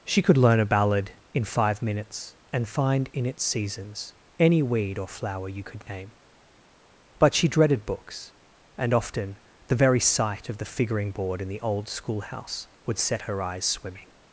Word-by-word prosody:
She 200 - +3
could 170 - +6
learn 120 -3 +7
a 110 - +4
ballad 105 -1 +2 0.2
in 140 - 0
five 105 0 0
minutes 105 -1 -6 0.2
and 120 -4 -2
find, 135 +3 0
in 130 -3 -3
its 130 - -3
seasons, 105 -2 -4 0.3
any 165 -1 +6
weed 110 -7 -1
or 95 - -6
flower 95 0 -7
you 100 +1 -9
could 110 +3 -15
name; 95 +2 -12 1.1
but - - +7
she 170 - +5
dreaded 155 -9 +4
books, - - -9 0.4
and 125 -1 0
often 110 -4 -1 0.3
the 130 - +2
very 130 0 +5
sight 105 -2 +2
of 115 - -6
the - - -7
figuring 110 -5 -2
board 95 -2 -5
in 95 - -6
the 100 +3 -8
old 105 -2 -3
schoolhouse 105 -2 -7 0.2
would - - -3
set - - 0
her 100 -2 -5
eyes 90 +1 -5
swimming. 95 0 -3
105 Hz, 175 wpm, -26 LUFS, 100-125 Hz, 1.1 s, learn